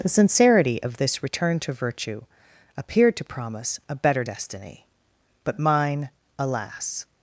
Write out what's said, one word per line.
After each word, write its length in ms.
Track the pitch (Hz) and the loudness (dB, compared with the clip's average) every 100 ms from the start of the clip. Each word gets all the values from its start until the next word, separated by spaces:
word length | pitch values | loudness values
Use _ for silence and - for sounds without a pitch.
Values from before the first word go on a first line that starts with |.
The 80 | 180 | 2
sincerity 720 | - 202 - 247 220 135 117 | 4 4 6 6 8 4 0
of 160 | 123 117 | -6 -2
this 240 | 139 - | -2 -2
return 380 | 135 - 170 165 | -6 -2 -2 -2
to 140 | - | -4
virtue 480 | 131 120 - - 107 117 _ _ _ _ | -6 -6 -6 -8 -10 -12 _ _ _ _
appeared 400 | - - 220 240 - | -14 -2 4 4 2
to 60 | |
promise 560 | - - 113 110 117 - - | -10 -10 -8 -8 -8 -10 -10
a 60 | |
better 300 | 139 147 131 | 0 2 2
destiny; 680 | 113 98 - 95 98 - _ _ _ _ _ _ | -4 -8 -12 -12 -14 -20 _ _ _ _ _ _
but 160 | - - | -8 -2
mine, 520 | 156 151 147 143 143 _ _ - | 2 2 0 -2 -8 _ _ -6
alas! 680 | 139 123 101 - - - - _ | -4 -4 -6 -12 -12 -12 -16 _